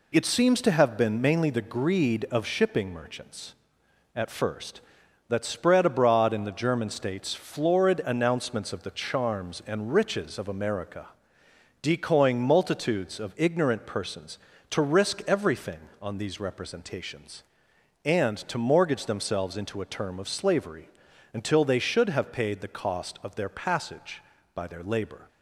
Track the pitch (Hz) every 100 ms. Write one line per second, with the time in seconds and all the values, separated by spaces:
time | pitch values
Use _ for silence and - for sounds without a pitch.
0 | _ 160 - - 247 247 226 160 139 107
1 | 113 110 139 165 156 117 101 120 147 196
2 | 131 113 123 117 101 - 220 - 95 82
3 | 73 - - - - - _ _ _ _
4 | _ 117 113 - 107 71 - - _ _
5 | _ _ _ 117 - - 175 185 175 127
6 | 123 113 110 110 104 95 120 123 107 -
7 | 104 95 - - - - 160 185 190 175
8 | 127 123 120 123 - 110 98 92 98 -
9 | - 135 120 101 90 85 - 107 107 170
10 | 220 107 78 - 101 98 104 101 82 -
11 | - _ _ _ _ _ _ _ 143 165
12 | - 156 135 120 127 165 180 165 - 104
13 | 90 - 104 - 165 170 143 110 - 107
14 | 87 82 76 - _ _ _ - 143 170
15 | 202 - - 196 202 120 - 80 80 -
16 | 101 98 104 90 98 - 87 85 - 98
17 | - 73 71 - _ _ _ _ _ _
18 | 143 175 123 104 - 120 117 156 180 135
19 | - 101 - 101 95 95 98 101 95 -
20 | 101 92 95 - 196 160 82 80 - _
21 | _ - _ 113 - 156 139 127 - 233
22 | 226 139 113 - 107 98 101 - 104 90
23 | - - 101 - 98 - - 175 - -
24 | - - _ _ _ - 87 85 90 113
25 | 101 - - _